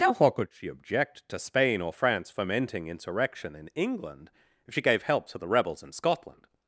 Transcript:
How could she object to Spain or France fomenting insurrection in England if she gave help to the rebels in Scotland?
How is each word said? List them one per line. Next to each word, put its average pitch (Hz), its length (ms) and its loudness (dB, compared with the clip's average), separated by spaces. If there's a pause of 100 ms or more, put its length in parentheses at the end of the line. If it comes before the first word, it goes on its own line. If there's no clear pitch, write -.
How 180 300 6
could 107 200 -4
she - 160 -12
object 101 600 -4
to 101 80 -8
Spain 127 420 2
or 85 140 -4
France 110 380 0
fomenting 101 560 -2
insurrection 85 680 -6
in 78 200 -16
England 147 560 -6 (360)
if - 60 -18
she 147 80 -2
gave 117 220 2
help - 260 0
to - 100 -16
the 85 100 -10
rebels 90 360 2
in - 80 -18
Scotland? - 560 -4 (200)